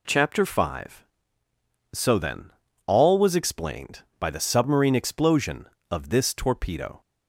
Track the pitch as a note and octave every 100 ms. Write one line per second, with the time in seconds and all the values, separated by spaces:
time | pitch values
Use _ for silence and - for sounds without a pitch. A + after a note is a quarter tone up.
0 | - C#3+ D3 - F#3+ - D#2 C2 - -
1 | _ _ _ _ _ _ _ _ _ -
2 | - G#2+ D2+ G1+ F#2 _ _ _ - G#2
3 | D#3+ G3 G3+ E3+ - - D#2+ - - -
4 | _ _ E2 D2+ - A#2+ B2+ C#3+ C#3 B2+
5 | - - D#3+ D#3 F#2+ C#2 - _ _ E2+
6 | C#2+ A#2+ C3+ - C3 B2 - C#3+ - -
7 | _ _